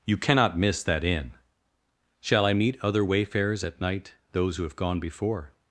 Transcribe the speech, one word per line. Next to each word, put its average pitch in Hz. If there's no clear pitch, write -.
You 104
cannot 113
miss 98
that 80
inn. 78
Shall 107
I 101
meet 110
other 104
wayfarers 101
at 87
night? 95
Those 90
who 90
have 80
gone 90
before. 85